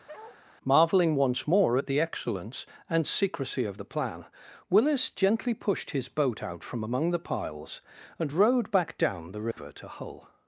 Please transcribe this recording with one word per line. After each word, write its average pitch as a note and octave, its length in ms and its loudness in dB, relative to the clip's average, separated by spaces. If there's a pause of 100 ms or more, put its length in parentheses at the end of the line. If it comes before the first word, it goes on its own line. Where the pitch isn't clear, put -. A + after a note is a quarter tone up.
(640)
Marvelling D#3+ 520 4
once C3 320 0
more D3 300 4
at C#3 100 0
the C#3 140 0
excellence A2 640 -4 (240)
and E3 160 2
secrecy - 580 -2
of G#2 140 -4
the G#2 100 -8
plan, A2+ 400 -6 (440)
Willis B3+ 420 4
gently A3 420 2
pushed - 380 -2
his C3 160 -2
boat C3+ 360 0
out F2 200 -6
from A#2 200 -4
among B2+ 280 0
the F3 80 0
piles E2 640 -6 (380)
and D3+ 140 -2
rowed A3 380 4
back F3+ 260 0
down F#2 360 -2
the G#2 100 -6
river E2+ 300 -6
to - 160 -14
Hull. - 420 -12 (180)